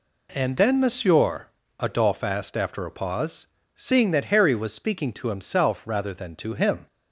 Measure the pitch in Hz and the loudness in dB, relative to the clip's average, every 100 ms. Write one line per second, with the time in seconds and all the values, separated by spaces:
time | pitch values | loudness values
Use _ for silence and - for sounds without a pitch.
0 | _ _ _ 143 127 131 220 269 262 - | _ _ _ -4 -2 2 4 4 2 2
1 | 196 160 101 80 - _ _ - 117 - | 4 6 4 0 -12 _ _ -6 -4 2
2 | 107 95 107 98 - 117 95 - 87 - | 2 2 -2 -4 -4 -4 -4 -4 -8 -6
3 | 95 95 156 - - _ _ - - 254 | -4 -2 -4 -8 -16 _ _ -10 0 2
4 | 214 156 - 214 180 113 110 - 110 196 | 4 0 2 2 4 2 -2 -4 -4 -2
5 | 135 - 117 98 - 185 139 101 - 104 | -4 -4 -4 -4 -2 0 0 -2 -4 -4
6 | 101 92 87 80 110 110 202 87 - _ | -4 -8 -10 -8 -10 -2 -2 -2 -10 _
7 | _ | _